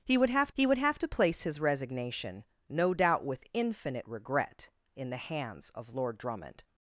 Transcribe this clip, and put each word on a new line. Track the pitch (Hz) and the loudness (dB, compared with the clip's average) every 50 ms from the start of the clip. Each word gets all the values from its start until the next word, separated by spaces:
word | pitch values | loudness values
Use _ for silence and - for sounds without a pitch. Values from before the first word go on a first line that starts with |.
| _ | _
He | - 254 | 4 4
would | 254 262 247 | 4 4 4
have | 247 277 285 - | 4 2 2 2
he | _ - 269 | _ 2 4
would | 262 269 | 4 4
have | 254 277 294 302 - | 4 4 0 2 0
to | - | -4
place | 311 - - 208 170 165 - | -4 2 4 4 4 4 0
his | - 175 147 147 | -2 -2 -2 2
resignation, | 151 147 143 135 139 123 127 127 123 123 117 - - 104 90 101 - _ _ _ _ _ | 2 2 2 2 -2 -6 -4 -6 -4 -4 -6 -6 -6 -8 -10 -12 -16 _ _ _ _ _
no | 135 160 175 185 185 | 0 2 2 2 4
doubt | 160 180 175 165 - - | 4 4 4 4 2 0
with | 139 131 - - - | -4 -6 -6 -8 -6
infinite | - 226 240 233 214 - - 151 127 120 - | -4 -2 -2 -2 -4 -4 -6 -6 -6 -6 -6
regret, | 107 117 107 110 127 135 143 - - - - - - _ _ _ _ _ | -8 -10 -10 -6 0 0 0 0 -2 -8 -14 -14 -14 _ _ _ _ _
in | - 131 127 | -10 -8 -6
the | 131 123 - - | -6 -8 -8 -6
hands | 165 151 135 113 98 71 - - | -6 -6 -4 -6 -8 -10 -12 -10
of | - - 117 117 117 | -10 -10 -14 -8 -4
Lord | 135 127 120 113 | -4 -4 -4 -4
Drummond. | 104 - 123 117 98 80 64 - - _ _ _ _ _ | -6 -6 -6 -6 -6 -10 -14 -16 -18 _ _ _ _ _